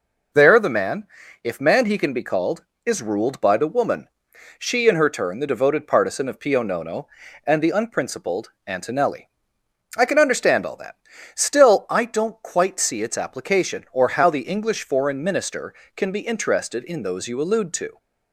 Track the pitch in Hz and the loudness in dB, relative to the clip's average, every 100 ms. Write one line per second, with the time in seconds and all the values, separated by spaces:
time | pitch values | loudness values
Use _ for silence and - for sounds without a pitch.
0 | _ _ _ 143 147 226 202 110 95 175 | _ _ _ 6 8 8 4 -2 -2 -6
1 | - - - _ 120 - 143 220 214 208 | -10 -20 -20 _ -10 0 2 2 2 -2
2 | 156 123 110 98 92 170 _ _ - 214 | -2 -4 -4 -2 -2 -6 _ _ -6 -4
3 | 110 101 117 135 101 110 156 240 202 85 | -2 -2 -2 0 2 2 0 0 -2 -4
4 | 65 _ _ _ - _ - 247 233 165 | -6 _ _ _ -20 _ -4 2 2 4
5 | 151 - 92 101 147 113 135 147 147 120 | 0 0 -6 -4 -4 2 2 0 2 2
6 | 95 - 135 107 147 131 110 87 82 101 | 2 -2 -6 -6 -2 0 0 -6 -6 -10
7 | 147 _ - - - 156 160 175 226 - | -10 _ -20 -10 0 2 2 0 -2 -4
8 | 135 87 - 92 - _ - 92 - 131 | -6 -8 -6 -6 -8 _ -10 -8 -6 -2
9 | 127 - _ _ _ _ _ _ _ - | -2 -4 _ _ _ _ _ _ _ -2
10 | 254 294 294 247 175 117 80 64 - - | 2 4 2 2 2 2 -2 -10 -16 -20
11 | _ - - - - 285 262 190 - 180 | _ -20 -18 -6 -2 6 8 8 2 -2
12 | 240 214 220 214 - 180 185 - - 113 | 0 -4 -4 -8 -4 0 0 0 -4 -2
13 | 107 - 87 131 - 196 165 95 - 127 | -4 -4 -6 -10 -2 0 0 -6 -6 0
14 | 123 - 170 147 - 202 220 - - 135 | 2 4 2 2 -6 -4 -4 -6 -2 -2
15 | 143 135 175 156 - 78 73 _ _ - | -2 -4 -4 -4 -6 -10 -12 _ _ -6
16 | 190 185 - 226 - 98 - 117 160 170 | -6 -4 -6 -6 -2 -2 -2 -10 -8 -8
17 | 98 92 107 120 160 220 180 - 87 - | -6 -6 -6 -6 -2 -2 -2 -6 -10 -12
18 | _ _ _ | _ _ _